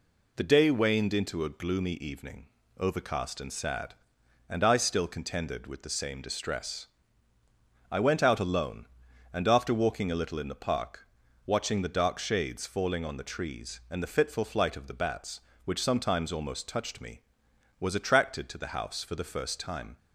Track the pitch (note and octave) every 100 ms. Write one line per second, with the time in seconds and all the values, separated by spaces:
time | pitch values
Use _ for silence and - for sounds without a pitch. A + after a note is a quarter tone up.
0 | _ _ _ - F2 C#3+ D#3 A#2+ A2 G#2+
1 | G#2 G#2 G2 E2+ D#2 C#2 E2+ F#2 F2+ F2
2 | D2+ C2+ C#2 - B1+ _ _ - F#2+ F2+
3 | - C#2 B1 - C2+ - D#2 B1 - -
4 | _ _ _ _ _ F2+ G#2 B2 - G2+
5 | F2 - - F2+ D#2+ B1+ - C2+ - -
6 | C#2+ C2+ - - - C2+ - - - _
7 | _ _ _ _ _ _ _ _ _ F#2
8 | B2 D#3 C3+ G#2+ F#2 F2+ C#2 A1 - -
9 | - - - F2+ F2+ A#2+ - A#2 A2+ -
10 | F#2+ E2 D#2+ D#2 C#2+ C#2 - C#2+ A#1 -
11 | - _ _ _ - G#2 - G#2 F2+ F#2
12 | F2 - - G#2 C#2 A#1+ - G2 F#2 F2
13 | D#2+ C#2 - - E2 A#1+ A#1 - - F2+
14 | F2 - D3+ - G#2+ G#2+ F2 - C2+ -
15 | E2+ B1 - - _ _ - F2+ - B2
16 | - F2 D#2+ E2 C#2+ C2 - A#2+ - -
17 | A#1 A1+ _ _ _ _ _ _ F#2 G2
18 | - C3 - - C#2 - - C2 G#1 -
19 | - E2 F2 D#2 C2+ - - E2 A1+ A1+
20 | _